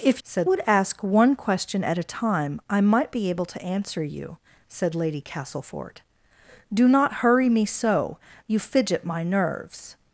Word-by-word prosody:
"If 265 -2 +2
said - - -2
would 380 +1 +1
ask 200 -1 +2
one 225 +7 +5
question 195 -3 -2
at 170 - -1
a 175 - -3
time, 160 -8 -3
I 200 0 +1
might 220 +8 +3
be 210 -7 -2
able 180 0 -3
to - - -12
answer 190 -2 -4
you," 160 +2 -10 0.3
said 175 -3 -3
Lady 160 -3 -3
Castlefort. - - -11 0.7
"Do 240 +4 +5
not 275 +2 +5
hurry 250 +1 +4
me 225 -2 +3
so; 210 0 -1 0.3
you 220 -1 0
fidget 205 -4 0
my 165 0 -5
nerves. 180 0 -3
200 Hz, 165 wpm, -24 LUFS, 175-235 Hz, 0.7 s, one